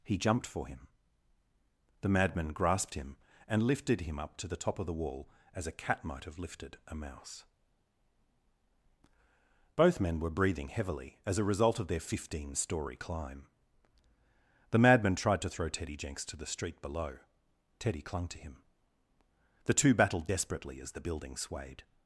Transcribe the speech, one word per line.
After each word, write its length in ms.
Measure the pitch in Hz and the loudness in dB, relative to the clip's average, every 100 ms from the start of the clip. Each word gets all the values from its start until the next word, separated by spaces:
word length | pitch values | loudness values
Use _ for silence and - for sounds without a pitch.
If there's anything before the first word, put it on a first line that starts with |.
He 140 | - 98 | 0 2
jumped 300 | - 117 - | 4 2 0
for 200 | 87 65 | -8 -8
him. 200 | 64 - _ _ _ _ _ _ _ _ _ _ _ | -12 -18 _ _ _ _ _ _ _ _ _ _ _
The 80 | 101 | 2
madman 400 | 98 95 90 78 | 4 4 2 -4
grasped 460 | 76 87 90 - | 2 4 4 0
him 240 | - 67 - _ _ - | -6 -10 -14 _ _ -2
and 140 | 107 | 2
lifted 400 | 120 139 - 107 | 2 0 2 0
him 180 | 80 73 | 0 -6
up 180 | 78 - | -8 -10
to 100 | 87 | -8
the 80 | 87 | -4
top 240 | - - | -4 -4
of 60 | 87 | -4
the 80 | |
wall 360 | 82 78 67 69 _ _ | -4 -4 -6 -14 _ _
as 140 | - 78 | -8 -8
a 40 | |
cat 320 | - - - | -8 -4 -4
might 200 | - 67 | -4 -10
have 160 | 80 80 | -12 -12
lifted 380 | 87 - 69 - - | -12 -12 -16 -16 -12
a 80 | 80 | -10
mouse. 500 | 71 58 - - - _ _ _ _ _ _ _ _ _ _ _ _ _ _ _ _ _ _ _ _ _ _ - | -10 -12 -18 -18 -20 _ _ _ _ _ _ _ _ _ _ _ _ _ _ _ _ _ _ _ _ _ _ 6
Both 240 | 175 170 | 6 6
men 200 | 90 80 | 0 2
were 100 | 82 | -2
breathing 380 | 80 95 80 71 | 2 2 2 -4
heavily 520 | - 92 73 67 _ - | -4 -4 -4 -8 _ -2
as 120 | 98 | 0
a 60 | |
result 360 | 101 98 113 113 | 2 4 4 4
of 80 | 90 | -2
their 120 | 85 | -4
fifteen 540 | - - - 78 71 69 | -2 -6 -6 -8 -6 -6
story 400 | - 85 69 64 | -4 -4 -4 -8
climb. 520 | - 82 71 69 69 _ _ _ _ _ _ _ _ _ _ _ _ | -8 -6 -8 -12 -20 _ _ _ _ _ _ _ _ _ _ _ _
The 60 | 113 | 6
madman 380 | 123 127 101 90 | 8 8 6 2
tried 260 | 113 95 | 2 2
to 80 | - | 0
throw 180 | - 80 | -2 -4
Teddy 280 | - 73 73 | -4 -8 -8
Jenks 300 | 71 69 - | -8 -10 -12
to 100 | 76 | -12
the 100 | 76 | -10
street 340 | - 87 - | -6 -8 -8
below. 380 | 69 78 78 67 _ _ _ _ _ _ | -8 -4 -6 -8 _ _ _ _ _ _
Teddy 220 | 117 98 | -4 -4
clung 260 | - 90 87 | -6 -6 -6
to 100 | - | -8
him. 260 | 76 64 _ _ _ _ _ _ _ _ _ _ | -16 -18 _ _ _ _ _ _ _ _ _ _
The 100 | - | 2
two 200 | 110 139 | 6 6
battled 340 | 113 101 90 | 6 4 4
desperately 560 | 78 95 - 80 69 65 | -2 -2 -2 -6 -8 -10
as 100 | 65 | -10
the 100 | - | -8
building 360 | 82 78 67 67 | -6 -6 -6 -10
swayed. 460 | - 78 67 65 - _ | -8 -10 -10 -16 -20 _